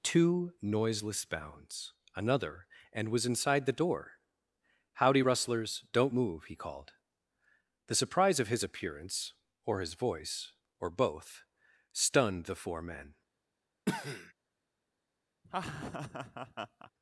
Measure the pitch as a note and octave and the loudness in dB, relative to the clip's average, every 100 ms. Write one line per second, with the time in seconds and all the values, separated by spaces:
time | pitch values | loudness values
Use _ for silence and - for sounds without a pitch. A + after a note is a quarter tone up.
0 | - E3+ E3+ F3+ F3 - G2+ G#2+ A2 G#2+ | 4 6 6 4 -2 -4 -2 2 2 0
1 | G#2 G2 - D#2+ D2+ D2+ D2+ - - _ | -4 -6 -4 -6 -6 -16 -14 -12 -12 _
2 | _ - G#2 C3+ D#2+ F2 - - - A2 | _ -2 2 2 0 -8 -20 -20 -10 -6
3 | G#2+ A#2 A#2+ A#2 D3 C#3+ C3 A#2+ E3+ F2+ | 0 0 0 0 2 2 0 0 0 0
4 | - - _ _ _ _ _ _ _ - | -6 -20 _ _ _ _ _ _ _ 4
5 | C3 C#3 B2+ B2 - A#2 G#2+ - - A#2+ | 6 6 4 2 2 -2 -2 -8 0 4
6 | C3 A#2+ A#2 E2 - D#2+ E2+ C#2 C#2 _ | 4 4 2 -2 -10 -10 -10 -10 -16 _
7 | _ _ _ _ _ _ _ _ - A2+ | _ _ _ _ _ _ _ _ -2 0
8 | - - G3 D3 G#2 A2+ F#2+ - F2+ D2 | 2 4 4 4 2 0 -2 -4 -8 -8
9 | F2+ - - _ _ _ - G2+ F2 F2 | -8 -8 -8 _ _ _ -4 -2 -4 -2
10 | B2 E2 D#2 - - _ _ _ F2 F2 | -2 -2 -6 -10 -12 _ _ _ -6 0
11 | B2 D#2 - - _ _ _ _ _ - | 0 0 -14 -20 _ _ _ _ _ -2
12 | - D3+ A#2 F#2 E2 F#2 G2 E2 E2+ D#2 | 4 4 4 0 -6 -6 -4 -6 -6 -10
13 | D2 - _ _ _ _ _ _ - - | -14 -20 _ _ _ _ _ _ -2 -2
14 | C#3+ C3 - _ _ _ _ _ _ _ | -6 -12 -16 _ _ _ _ _ _ _
15 | _ _ _ _ - F3+ F3 - - - | _ _ _ _ -8 -6 -6 -8 -10 -8
16 | C#3+ B2 A#2 A#2+ B2+ - G2+ _ - _ | -10 -10 -12 -12 -12 -10 -12 _ -20 _